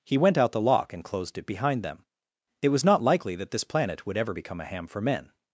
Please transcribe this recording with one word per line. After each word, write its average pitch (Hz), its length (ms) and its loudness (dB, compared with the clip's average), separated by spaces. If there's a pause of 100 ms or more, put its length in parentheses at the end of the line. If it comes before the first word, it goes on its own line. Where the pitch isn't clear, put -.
He 135 140 0
went 165 200 4
out 123 140 4
the 110 100 -2
lock 120 320 2
and 87 100 -12
closed 92 340 -6
it 90 80 -12
behind 120 380 -2
them. 76 220 -10 (560)
It 143 80 4
was 139 140 2
not 190 180 6
likely 120 340 0
that 92 160 -8
this 113 120 -4
planet 113 420 -4
would 101 120 -4
ever 110 160 -2
become 87 280 -8
a 80 60 -8
ham 87 220 -10
for 104 140 -8
men. 107 300 -4 (220)